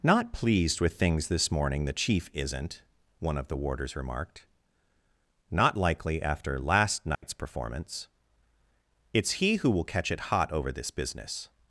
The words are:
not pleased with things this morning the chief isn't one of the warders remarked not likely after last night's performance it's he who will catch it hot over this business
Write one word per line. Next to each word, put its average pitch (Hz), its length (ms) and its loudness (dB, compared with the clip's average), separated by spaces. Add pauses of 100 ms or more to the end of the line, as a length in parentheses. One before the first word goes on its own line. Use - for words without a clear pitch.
not 226 300 4
pleased 98 480 2
with 85 160 2
things 80 300 2
this - 240 0
morning 73 340 0
the 69 80 -2
chief - 400 0
isn't 69 480 -6 (380)
one 80 180 -2
of 67 120 -6
the 71 80 -4
warders 67 380 -4
remarked 65 520 -8 (1040)
not 95 260 4
likely 82 460 2
after 73 340 -2
last 92 480 0
night's - 300 -6
performance - 720 -8 (1040)
it's - 300 0
he 208 140 4
who 147 120 2
will 90 140 2
catch - 260 -2
it - 220 -4
hot 90 200 2
over 69 200 -2
this - 180 -8
business - 600 -8 (200)